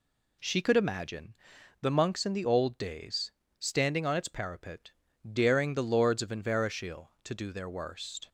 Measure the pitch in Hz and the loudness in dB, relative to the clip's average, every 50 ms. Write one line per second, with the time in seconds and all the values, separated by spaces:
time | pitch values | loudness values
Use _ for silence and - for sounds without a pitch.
0 | _ _ _ _ _ _ _ _ - - - 185 180 - 240 240 208 131 95 92 | _ _ _ _ _ _ _ _ -8 -2 -2 2 4 6 4 4 4 2 -2 -4
1 | 87 80 90 76 82 117 - _ _ - - - - - _ _ - 135 139 151 | -6 -8 -8 -10 -10 -14 -20 _ _ -20 -20 -20 -20 -20 _ _ -2 2 4 4
2 | 160 180 185 - - 202 196 202 185 120 117 123 131 127 123 _ 101 90 80 78 | 4 4 2 -2 -2 -2 -2 0 2 4 4 4 4 2 -2 _ -8 -8 -8 -10
3 | 87 98 - - - - _ _ _ _ _ _ - - - 147 135 143 147 165 | -10 -8 -6 -6 -6 -8 _ _ _ _ _ _ -10 -2 0 0 0 2 0 -2
4 | 160 143 147 170 - - - - 104 90 87 - - 98 82 - _ - _ _ | -2 0 -2 -2 -4 -6 -8 -6 -8 -6 -8 -10 -12 -12 -12 -12 _ -20 _ _
5 | _ _ _ _ - 110 107 123 117 117 131 139 143 147 139 139 127 113 117 117 | _ _ _ _ -16 -4 2 4 6 6 6 4 2 0 0 -2 0 4 4 6
6 | 117 120 117 117 120 101 110 107 101 117 110 110 113 107 - - 98 90 80 - | 6 6 4 2 -2 -4 -6 -4 -2 0 0 0 0 0 -2 -6 -8 -8 -10 -10
7 | 90 _ _ _ _ - 120 101 107 98 90 95 92 90 90 90 80 80 85 - | -14 _ _ _ _ -10 -8 -6 -6 -6 -6 -6 -8 -6 -6 -6 -8 -8 -8 -10
8 | - - - - - - | -12 -10 -10 -12 -12 -12